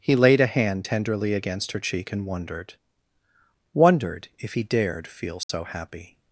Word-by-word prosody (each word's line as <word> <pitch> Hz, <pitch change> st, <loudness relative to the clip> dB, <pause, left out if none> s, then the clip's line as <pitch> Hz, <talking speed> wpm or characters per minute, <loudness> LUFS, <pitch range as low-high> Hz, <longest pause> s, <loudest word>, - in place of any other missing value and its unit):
He 140 Hz, -, +4 dB
laid 130 Hz, +2 st, +7 dB
a 130 Hz, -, +6 dB
hand 105 Hz, -5 st, 0 dB
tenderly 105 Hz, -1 st, -2 dB
against 100 Hz, 0 st, -4 dB
her 105 Hz, -, -5 dB
cheek 90 Hz, +1 st, -5 dB
and 100 Hz, -1 st, -5 dB
wondered 90 Hz, -3 st, -9 dB, 1.0 s
wondered 155 Hz, -, +4 dB
if -, -, -9 dB
he 120 Hz, -, -2 dB
dared 105 Hz, -8 st, -2 dB
feel -, -, -10 dB
so -, -, -5 dB
happy. -, -, -12 dB
105 Hz, 160 wpm, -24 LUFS, 95-125 Hz, 1.0 s, laid